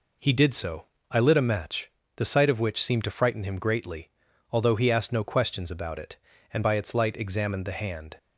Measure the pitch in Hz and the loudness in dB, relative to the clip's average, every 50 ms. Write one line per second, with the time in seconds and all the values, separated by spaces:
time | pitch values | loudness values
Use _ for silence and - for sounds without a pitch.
0 | _ _ _ _ - 147 131 117 147 143 123 - - 90 80 78 - _ _ _ | _ _ _ _ 0 2 4 4 4 4 2 0 -2 -2 -6 -8 -12 _ _ _
1 | _ _ - 117 117 143 156 147 127 117 110 90 80 - - - - _ _ _ | _ _ 2 4 6 6 6 4 4 2 0 -2 -4 -8 -10 -10 -10 _ _ _
2 | _ _ _ - 113 - - 143 143 139 131 107 117 110 - - - - 123 117 | _ _ _ -2 0 2 4 4 4 4 2 0 0 -2 0 0 0 2 0 0
3 | - 104 - - 123 123 - - 98 101 98 92 - 110 110 117 - 90 85 80 | 0 -4 0 0 0 0 0 -2 -6 -6 -6 -2 0 0 0 0 -2 -8 -10 -10
4 | - _ _ _ _ _ _ _ _ _ - 117 110 120 113 101 123 123 117 117 | -12 _ _ _ _ _ _ _ _ _ -2 2 4 4 2 4 2 2 2 2
5 | - - 123 113 104 - - 131 120 - - 101 90 82 87 85 85 82 80 76 | 0 0 0 -2 -2 0 0 0 0 0 -4 -6 -8 -8 -8 -8 -8 -8 -8 -10
6 | 76 _ - _ _ _ _ _ _ _ - 113 104 110 107 104 101 - - 120 | -12 _ -16 _ _ _ _ _ _ _ -6 -2 0 2 0 0 -2 -2 0 0
7 | 113 110 107 - - 95 92 107 104 104 98 95 92 101 90 - 107 98 87 78 | 0 0 -2 -6 -6 -4 -2 -2 -2 -2 -4 -4 -6 -6 -6 -6 -6 -6 -8 -10
8 | 80 78 - - _ _ _ | -12 -16 -18 -20 _ _ _